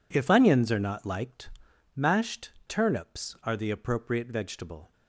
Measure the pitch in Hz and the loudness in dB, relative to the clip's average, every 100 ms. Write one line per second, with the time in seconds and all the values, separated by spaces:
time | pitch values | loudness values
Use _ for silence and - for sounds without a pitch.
0 | _ 143 131 208 247 131 113 110 101 104 | _ -4 4 6 8 6 4 0 -2 -6
1 | 101 92 123 - - - - _ _ - | -6 -6 -8 -12 -18 -18 -20 _ _ -2
2 | 143 202 226 - - - - - 220 117 | 0 2 -2 -10 -16 -20 -8 -2 0 0
3 | 82 - - - - 110 110 104 - 117 | -6 -14 -14 -10 -6 -4 -4 -4 -4 -4
4 | - 120 120 113 95 - 82 80 - _ | -2 -6 -4 -6 -6 -10 -12 -14 -18 _